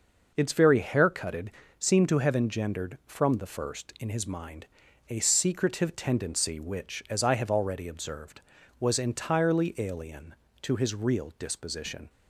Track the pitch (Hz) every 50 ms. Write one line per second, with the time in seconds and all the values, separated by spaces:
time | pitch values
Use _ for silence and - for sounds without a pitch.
0 | _ _ _ _ _ _ _ - 147 - - - 160 156 143 110 - - - 139
1 | 160 185 - - - 92 - 85 92 107 - - - - _ _ - - 190 190
2 | 180 156 156 143 127 147 127 123 120 110 - 110 107 104 101 92 92 90 135 -
3 | _ - - - 147 143 135 101 95 - - - 76 71 - - - - - -
4 | 113 107 101 117 110 107 92 85 82 82 80 82 - _ _ - _ - _ _
5 | _ - 117 113 - - - - - 180 175 - - 180 - - 175 160 - -
6 | - 135 123 110 98 82 78 - - 82 80 78 78 87 98 90 - - - -
7 | - - 110 113 117 120 131 117 120 104 104 107 101 95 92 87 87 87 80 80
8 | - - 78 73 76 - - - _ _ - - - - _ _ 123 123 117 -
9 | 123 120 117 - - - 165 160 165 165 165 165 170 - - - 107 95 90 82
10 | 80 80 78 71 78 82 - _ _ _ _ _ - - 131 107 127 113 107 104
11 | 110 123 127 95 73 78 - _ - - - - - 85 82 80 76 - - -
12 | - - _ _ _